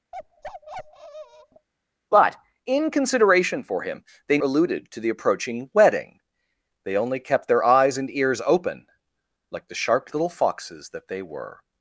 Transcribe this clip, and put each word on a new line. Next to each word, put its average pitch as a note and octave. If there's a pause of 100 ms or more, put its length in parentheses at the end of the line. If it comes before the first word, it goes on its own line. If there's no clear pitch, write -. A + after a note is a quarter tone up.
(2000)
But, F#3+ (280)
in D4
consideration G3+
for F2+
him, D#2 (240)
they D3
alluded C#3+
to -
the A2+
approaching A#2
wedding. C#3 (680)
They G2
only B2
kept C3
their A#2+
eyes C3
and C3+
ears C3
open, A2+ (640)
like F2
the F2+
sharp -
little D#3+
foxes -
that -
they F#2+
were. C2 (200)